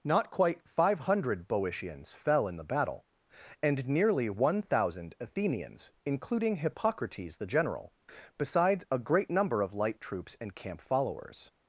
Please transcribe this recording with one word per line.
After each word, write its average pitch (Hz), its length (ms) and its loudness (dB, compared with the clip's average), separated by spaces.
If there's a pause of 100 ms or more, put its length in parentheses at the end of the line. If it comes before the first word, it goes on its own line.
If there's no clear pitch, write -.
Not 170 280 2
quite 175 360 2
five 180 320 2
hundred 131 480 0
Boeotians 87 640 -2
fell 147 340 2
in 87 80 -4
the 80 80 -8
battle, 127 420 -2 (560)
and 139 260 2
nearly 151 440 2
one 147 320 2
thousand 90 560 0
Athenians, 117 720 -4 (140)
including 214 480 0
Hippocrates 120 840 -2
the 104 80 -6
general, 113 480 -2 (460)
besides 175 500 2
a 131 80 2
great 147 320 2
number 165 320 2
of 98 140 0
light 107 240 0
troops - 420 -8
and 104 140 -10
camp 87 260 -10
followers. - 720 -4 (160)